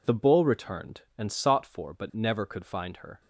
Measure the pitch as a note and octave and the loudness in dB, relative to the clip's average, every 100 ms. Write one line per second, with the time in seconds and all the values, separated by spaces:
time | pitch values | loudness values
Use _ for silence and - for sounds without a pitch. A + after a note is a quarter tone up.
0 | - A#2 C#3 E3 D#3 A2+ - F2 - - | 0 2 6 6 6 0 -2 -10 -10 -18
1 | _ - G#2 - C#3 C3+ - - D2+ F#2 | _ -8 -6 0 2 2 0 -12 -12 -10
2 | G2 A2 A2 A2 G2 F#2 - F#2+ F2+ F2+ | -10 -2 -2 -2 -4 -8 -8 -8 -8 -12
3 | - E2+ | -16 -18